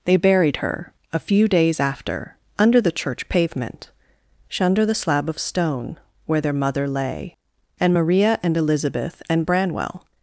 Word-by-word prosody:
They 185 Hz, +1 st, +5 dB
buried 185 Hz, -4 st, +4 dB
her, 175 Hz, -, -5 dB, 0.2 s
a 165 Hz, -, 0 dB
few 205 Hz, +5 st, +3 dB
days 165 Hz, -5 st, +3 dB
after, 140 Hz, 0 st, -4 dB, 0.2 s
under 235 Hz, +4 st, +6 dB
the 175 Hz, -, +1 dB
church 140 Hz, -5 st, -5 dB
pavement; 165 Hz, -9 st, -2 dB, 0.7 s
under 190 Hz, +4 st, +3 dB
the 220 Hz, +1 st, 0 dB
slab 145 Hz, -5 st, 0 dB
of 160 Hz, -, -5 dB
stone 155 Hz, -9 st, -3 dB, 0.3 s
where 155 Hz, -1 st, 0 dB
their 145 Hz, -1 st, -1 dB
mother 140 Hz, 0 st, -1 dB
lay, 135 Hz, +5 st, -5 dB, 0.4 s
and 180 Hz, 0 st, +3 dB
Maria 185 Hz, +6 st, +3 dB
and 170 Hz, -2 st, +1 dB
Elizabeth 155 Hz, +1 st, -1 dB
and 165 Hz, 0 st, +1 dB
Branwell. 180 Hz, 0 st, -2 dB
165 Hz, 155 wpm, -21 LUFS, 145-185 Hz, 0.7 s, under